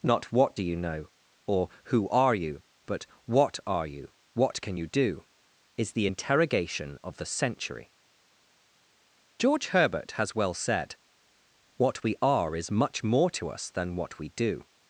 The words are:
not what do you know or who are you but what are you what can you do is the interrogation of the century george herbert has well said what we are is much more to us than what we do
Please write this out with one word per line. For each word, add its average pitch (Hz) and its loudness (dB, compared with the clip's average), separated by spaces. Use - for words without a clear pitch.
not 123 2
what 127 4
do 107 -4
you 85 -2
know 80 -6
or 92 2
who 107 2
are 127 4
you 78 -4
but 101 -4
what 131 2
are 87 0
you 71 -12
what - 0
can 95 -6
you 85 -4
do 113 0
is 113 -2
the 107 2
interrogation 95 0
of 90 -12
the - -6
century - -6
george 285 2
herbert 117 2
has - -4
well 98 0
said 92 -2
what 123 2
we 110 0
are 101 2
is 85 -4
much 117 0
more 127 4
to - -6
us - -10
than 90 -4
what 85 -6
we 78 -8
do 95 -2